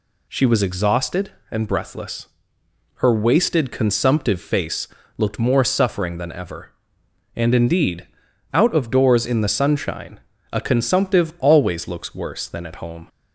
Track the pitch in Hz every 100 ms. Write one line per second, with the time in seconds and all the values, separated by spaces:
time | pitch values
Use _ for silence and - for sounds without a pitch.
0 | _ _ _ - 127 110 98 90 104 120
1 | - 180 196 _ _ 110 107 92 - -
2 | - - - _ _ _ _ _ _ _
3 | 127 113 110 151 - 165 135 - 107 -
4 | 135 151 - 90 - 104 80 - - -
5 | _ - 107 - 117 135 123 - 127 -
6 | 87 85 87 82 87 80 - _ _ _
7 | _ _ _ - 117 123 120 185 120 85
8 | - _ _ _ _ 147 233 160 113 127
9 | 135 120 120 117 104 - 143 147 - 87
10 | 87 - _ _ _ 113 - 120 - 185
11 | 190 180 160 - 139 156 110 85 - 87
12 | - 90 82 - - 87 85 - 85 82
13 | 82 _ _